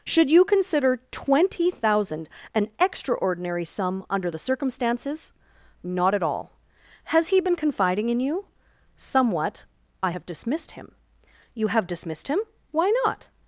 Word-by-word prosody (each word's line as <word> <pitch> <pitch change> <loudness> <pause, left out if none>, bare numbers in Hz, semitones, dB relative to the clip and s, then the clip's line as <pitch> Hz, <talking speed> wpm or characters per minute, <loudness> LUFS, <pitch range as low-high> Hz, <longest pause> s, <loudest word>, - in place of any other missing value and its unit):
'Should 325 -4 +4
you 345 +3 +10
consider 345 - +3
twenty 340 +5 +2
thousand 210 - 0 0.3
an 215 -1 +1
extraordinary 180 - 0
sum 190 +2 -1
under 190 -3 -1
the 160 - -8
circumstances?' 260 - -2 0.5
'Not 180 +2 +1
at 205 - -1
all. - - -3 0.5
Has 325 0 +3
he 380 +1 +5
been 365 -1 +1
confiding 220 - 0
in 235 0 +1
you?' 310 +10 -2 0.5
'Somewhat. 235 - +1 0.4
I 185 -2 +1
have 180 +1 -7
dismissed 230 - -3
him.' - - -16 0.6
'You 220 -2 -1
have 220 -4 +1
dismissed 165 - -5
him?' 330 +9 +1 0.3
'Why 340 +7 +2
not? - - -2
235 Hz, 140 wpm, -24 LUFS, -, 0.6 s, you